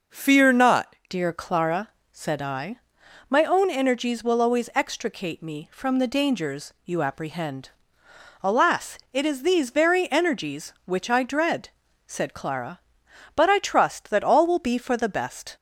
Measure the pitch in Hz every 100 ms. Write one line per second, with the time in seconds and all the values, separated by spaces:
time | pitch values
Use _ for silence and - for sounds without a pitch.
0 | _ - - 277 269 247 247 147 - _
1 | _ 185 175 160 - 175 165 170 214 _
2 | _ - - 147 139 135 160 240 _ _
3 | - - _ 285 302 370 392 269 262 240
4 | 240 233 233 233 240 240 233 262 302 -
5 | 220 - 175 - 160 151 165 - 262 262
6 | 254 277 285 214 151 139 - _ - 175
7 | 139 - 156 170 160 135 - _ _ _
8 | _ - - _ 190 233 339 - - -
9 | _ - 302 262 294 370 254 294 320 370
10 | 349 294 349 247 151 143 - _ - 180
11 | - 247 254 285 330 131 - _ _ _
12 | _ - 151 - 160 135 123 175 _ _
13 | _ - - - 339 403 - 285 160 -
14 | - 208 160 254 339 349 262 240 - 240
15 | 233 139 123 - - -